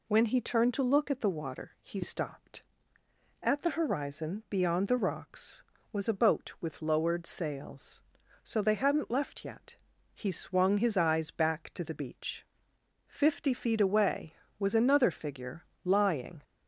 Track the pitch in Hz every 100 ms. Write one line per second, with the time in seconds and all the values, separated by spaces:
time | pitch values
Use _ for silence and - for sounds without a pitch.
0 | _ 214 226 247 - 226 240 262 254 285
1 | 294 277 208 160 147 131 - _ - 190
2 | - - 127 - _ - _ _ _ _
3 | _ _ _ _ - 285 330 302 302 160
4 | 143 - 156 208 _ 196 180 175 196 247
5 | 180 147 147 - - - _ _ _ 202
6 | 196 202 226 160 - - 165 - 156 156
7 | 165 170 170 - 156 139 147 135 - -
8 | _ _ _ _ - 220 202 208 269 294
9 | - 254 294 - 139 107 - - _ _
10 | _ - 208 175 - 185 185 202 233 196
11 | 165 160 160 - 160 160 - - 165 151
12 | 135 - - - _ _ _ _ _ _
13 | _ - 294 - 285 247 233 220 196 208
14 | 196 - 160 _ _ _ 196 220 247 277
15 | 220 - 151 139 127 156 _ _ 180 196
16 | 202 147 120 - - _